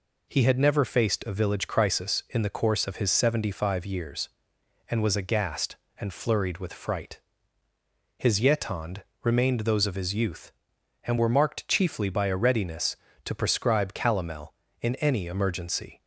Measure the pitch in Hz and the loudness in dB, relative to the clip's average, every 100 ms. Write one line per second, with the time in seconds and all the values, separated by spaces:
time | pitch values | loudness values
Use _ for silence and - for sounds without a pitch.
0 | _ _ _ 139 123 127 143 147 127 123 | _ _ _ 2 4 4 4 4 2 2
1 | 110 - - 98 104 101 - - 104 - | 2 0 -4 0 0 0 0 2 2 0
2 | 98 - _ 117 104 - 110 107 - - | -4 -6 _ -2 -2 0 0 0 -2 -2
3 | 98 - 117 113 104 - 104 92 95 92 | 0 2 2 0 -2 -2 0 0 -2 -4
4 | 78 69 - _ _ _ _ _ - 117 | -4 -8 -10 _ _ _ _ _ -4 0
5 | 107 98 95 107 90 73 - - _ - | 2 0 0 0 0 -4 -8 -10 _ -8
6 | 101 - - 107 92 87 92 - - 90 | -8 -4 0 2 2 -2 -8 -8 -4 -4
7 | - - _ _ _ _ _ _ _ _ | -6 -18 _ _ _ _ _ _ _ _
8 | _ _ 123 101 127 147 - 87 80 95 | _ _ 0 4 2 2 -2 -6 -6 -10
9 | - _ 117 120 131 123 107 107 101 95 | -12 _ 0 2 2 0 0 2 0 -2
10 | 90 104 110 78 - _ _ _ _ _ | -4 -2 -2 -4 -18 _ _ _ _ _
11 | - 117 117 127 147 - - - 185 - | -4 2 4 4 2 -2 -4 0 0 0
12 | 98 98 98 95 120 113 90 82 - - | -2 0 0 2 2 2 -2 -4 -6 -6
13 | _ _ - 107 101 - 123 110 98 - | _ _ -10 -4 -2 0 2 2 0 0
14 | 120 104 85 78 76 _ _ _ 120 123 | 0 0 -2 -6 -10 _ _ _ -2 0
15 | 151 120 85 95 98 90 82 - 82 - | 0 0 -2 0 0 0 -4 -6 -8 -16